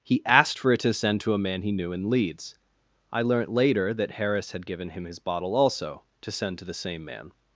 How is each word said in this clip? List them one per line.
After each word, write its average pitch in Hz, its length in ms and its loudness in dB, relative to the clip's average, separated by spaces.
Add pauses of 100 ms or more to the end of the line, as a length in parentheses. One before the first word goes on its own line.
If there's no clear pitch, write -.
He 127 220 2
asked 135 340 4
for 127 140 4
it 113 80 2
to 117 120 2
send 107 280 2
to 110 120 2
a 101 60 2
man 95 220 -2
he 104 100 -2
knew 90 200 -2
in 92 180 -4
Leeds. 107 460 -2 (560)
I 117 100 -2
learnt 120 300 2
later 113 420 4
that 107 180 -2
Harris 104 400 -2
had 87 140 -8
given 90 240 -8
him 87 160 -10
his 85 140 -12
bottle 90 360 -4
also, 123 480 2 (180)
to 110 100 -8
send 92 280 -4
to 92 60 -14
the 95 80 -8
same 82 320 -8
man. 64 260 -14 (240)